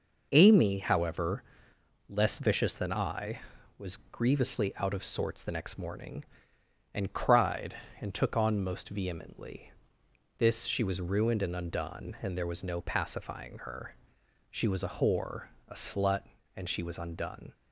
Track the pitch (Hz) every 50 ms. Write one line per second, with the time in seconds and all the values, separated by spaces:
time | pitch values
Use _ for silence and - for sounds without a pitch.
0 | _ _ _ _ _ _ 135 147 185 214 220 170 117 98 98 95 - - 98 85
1 | 85 82 82 - 85 85 98 135 - - - - - - _ _ _ _ _ _
2 | _ - 101 101 107 104 - - - 110 98 - 113 98 - - 92 90 87 107
3 | 98 80 - - - 107 117 - - - - - - - _ - 101 92 - -
4 | - - - - 117 123 143 143 123 - - - 107 98 - - 98 95 98 95
5 | - - - - 92 92 - - - - 85 82 - - - - 90 85 87 -
6 | - - 127 139 - _ - - _ _ _ _ _ _ _ _ _ _ - -
7 | 98 92 - - - - 120 120 101 92 90 110 101 92 - - - - - -
8 | 113 101 - - 139 - - 117 110 110 107 101 95 92 90 - - - 104 104
9 | 95 90 85 80 - - - - - - - - - - - - _ _ _ _
10 | _ _ _ _ _ _ _ _ 117 113 113 - - - - - 113 95 92 90
11 | 90 87 98 104 110 117 117 104 98 87 87 90 87 85 - 85 78 - - -
12 | - - 113 - - 101 90 90 87 87 87 87 - 87 87 87 - - - 98
13 | 82 - - 92 - - - - - - - - - - 62 - - - - -
14 | - _ _ _ _ _ _ _ _ _ - - - 104 95 92 95 90 - -
15 | 139 110 92 90 - - - - - - - - _ - - - - - - 101
16 | 98 98 98 98 - - _ _ _ _ _ 98 92 90 - - 90 85 82 -
17 | 85 85 85 85 82 85 - - - - - _ _ _